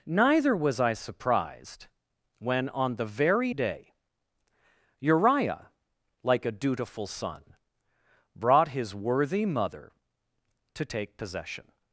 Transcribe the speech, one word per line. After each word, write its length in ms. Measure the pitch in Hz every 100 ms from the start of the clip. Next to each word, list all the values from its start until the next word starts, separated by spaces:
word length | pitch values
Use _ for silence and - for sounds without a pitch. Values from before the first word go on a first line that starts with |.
Neither 500 | - 180 254 311 277
was 240 | 202 147 127
I 140 | 120
surprised 920 | 110 - - 127 113 78 62 64 - - _ _ _ _ _
when, 300 | 113 127 131
on 260 | 131 131
the 100 | 117
very 480 | 113 104 151 214 254
day, 380 | 143 113 78 - _ _ _ _ _ _ _ _ _ _ _
Uriah, 680 | 143 160 220 277 143 80 - _ _ _ _ _
like 220 | 127 123
a 60 | 120
dutiful 560 | 107 139 127 117 - 101
son, 360 | - 101 73 - - _ _ _ _ _ _ _
brought 340 | - 117 139 160
his 260 | 131 110
worthy 500 | 101 107 127 143 196
mother 480 | 214 135 95 78 - _ _ _ _ _ _ _ _
to 100 | -
take 340 | 151 110 104 -
possession. 540 | 101 87 - - - _ _